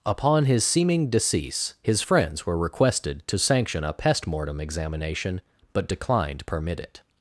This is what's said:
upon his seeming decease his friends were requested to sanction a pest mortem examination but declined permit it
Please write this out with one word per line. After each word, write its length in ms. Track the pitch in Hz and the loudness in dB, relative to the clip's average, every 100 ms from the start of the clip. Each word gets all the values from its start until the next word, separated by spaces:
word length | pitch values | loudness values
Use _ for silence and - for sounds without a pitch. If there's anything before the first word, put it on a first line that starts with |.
upon 400 | - 101 139 156 | -2 0 2 4
his 180 | 135 120 | 4 4
seeming 460 | - 170 175 170 139 | 4 2 4 2 2
decease 640 | 113 - 87 67 - - - | 2 2 -2 -2 -6 -6 -4
his 180 | - 107 | 0 0
friends 480 | - 180 80 76 - | 4 2 2 -4 -2
were 100 | 85 | -2
requested 680 | 85 - 131 - 76 73 - | -2 4 2 2 -4 -8 -4
to 100 | - | -2
sanction 460 | - 131 117 82 | 2 2 2 -2
a 100 | 76 | -4
pest 340 | - 151 151 - | -2 0 0 -2
mortem 340 | 78 73 73 | -4 -4 -4
examination 800 | 76 80 78 78 78 - 95 92 _ _ _ | -6 -4 -4 -4 -4 -4 -4 -6 _ _ _
but 160 | 101 - | -4 -2
declined 580 | 92 - 120 76 78 | -4 0 0 0 -6
permit 340 | - 82 80 85 | -6 -4 -4 -6
it 220 | - - _ _ | -8 -18 _ _